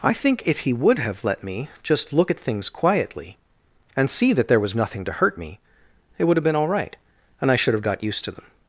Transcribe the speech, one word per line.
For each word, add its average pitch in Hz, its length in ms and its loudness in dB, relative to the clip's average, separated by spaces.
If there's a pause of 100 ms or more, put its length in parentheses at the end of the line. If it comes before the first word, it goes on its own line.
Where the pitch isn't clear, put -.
I 170 100 2
think 269 320 0
if 160 160 -2
he 131 120 -2
would 165 260 2
have 104 240 -4
let 101 200 -2
me 98 260 -8 (140)
just - 280 0
look 165 200 2
at 165 100 -2
things 104 300 -4
quietly, 135 680 -2 (580)
and 135 140 2
see 254 240 4
that 123 140 2
there 117 120 6
was 101 140 -2
nothing 107 300 -2
to 87 80 -6
hurt - 260 0
me, 82 220 -12 (580)
it 151 60 0
would 170 140 4
have 151 60 -2
been 156 120 0
all 151 120 0
right, 180 280 -4 (460)
and 135 100 2
I 123 40 4
should 117 180 2
have 107 80 -2
got 104 220 -4
used 104 200 -4
to 98 80 -8
them. - 120 -18 (240)